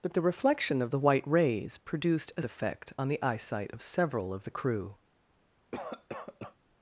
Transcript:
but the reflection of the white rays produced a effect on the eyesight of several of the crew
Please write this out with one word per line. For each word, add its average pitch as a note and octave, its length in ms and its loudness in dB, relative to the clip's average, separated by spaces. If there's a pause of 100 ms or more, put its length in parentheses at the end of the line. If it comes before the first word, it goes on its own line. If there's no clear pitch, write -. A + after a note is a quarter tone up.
but F3 140 -4
the F#3 60 4
reflection F3 600 2
of A#2+ 80 0
the C#3 100 0
white C#3 280 6
rays C#3+ 500 2
produced D#3+ 580 0
a E3+ 80 -2
effect - 540 -6
on C3+ 100 0
the C#3+ 140 0
eyesight A2 500 -2
of - 120 -10
several A#2+ 500 0
of G2 120 -8
the - 60 -6
crew G2+ 460 -4 (1800)